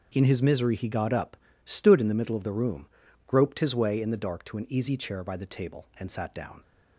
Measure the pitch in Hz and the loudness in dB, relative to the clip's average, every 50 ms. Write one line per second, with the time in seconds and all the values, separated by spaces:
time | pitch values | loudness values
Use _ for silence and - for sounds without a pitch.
0 | _ _ - 131 139 131 139 120 131 143 147 123 123 120 113 - - 110 107 113 | _ _ 0 2 4 4 4 4 4 2 2 2 2 0 0 -2 -4 -4 -2 -2
1 | 107 113 123 113 - - - _ _ _ _ _ _ - - - - 214 196 143 | 0 0 0 -2 -2 -4 -12 _ _ _ _ _ _ -4 -4 4 6 6 6 8
2 | 113 107 107 110 117 110 113 107 95 107 98 107 123 123 85 69 69 _ _ _ | 6 0 0 0 -2 -2 -4 -4 -4 -4 -2 -2 -2 -2 -4 -6 -12 _ _ _
3 | _ _ _ _ _ - - 131 139 135 - - 160 143 123 120 113 104 104 110 | _ _ _ _ _ 0 4 4 4 2 2 -2 -2 -2 2 0 0 0 0 -2
4 | 110 110 113 104 104 95 85 85 - - - 104 110 - 135 127 123 135 139 127 | -2 -2 -4 -4 -4 -6 -6 -8 -10 -10 -10 -10 -8 -4 -4 -4 -2 -2 -4 -4
5 | - - 101 92 90 92 92 90 95 - - - 95 80 - 76 - _ _ - | -4 -8 -8 -8 -6 -8 -8 -8 -10 -12 -10 -10 -10 -10 -10 -14 -18 _ _ -10
6 | 95 92 - - 87 - _ 80 78 - - - _ _ _ _ _ _ _ | -2 -2 -2 -2 -2 -6 _ -12 -12 -12 -16 -20 _ _ _ _ _ _ _